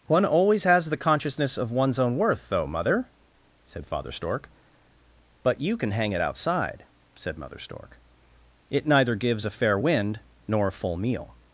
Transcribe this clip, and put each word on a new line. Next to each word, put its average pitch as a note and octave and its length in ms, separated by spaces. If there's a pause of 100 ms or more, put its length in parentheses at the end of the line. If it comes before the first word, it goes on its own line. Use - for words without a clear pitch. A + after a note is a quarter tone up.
One F3 180
always F#3+ 400
has F3 240
the D3+ 80
consciousness D3+ 600
of A2+ 140
one's C3 280
own B2 180
worth, F3+ 320
though, E2+ 180
mother!" G2+ 420 (540)
said - 240
father C#2 240
stork. F#2 380 (920)
"But B2+ 180
you G3+ 160
can A#2 140
hang G#2+ 200
it F2 100
outside," G2+ 640 (300)
said D#2+ 220
mother C#2 220
stork; - 380 (720)
"it - 160
neither C3+ 300
gives A2 300
a G#2+ 40
fair G#2 280
wind G#2+ 420 (280)
nor G#2 200
a F#2 40
full F2+ 240
meal! G#2 380 (200)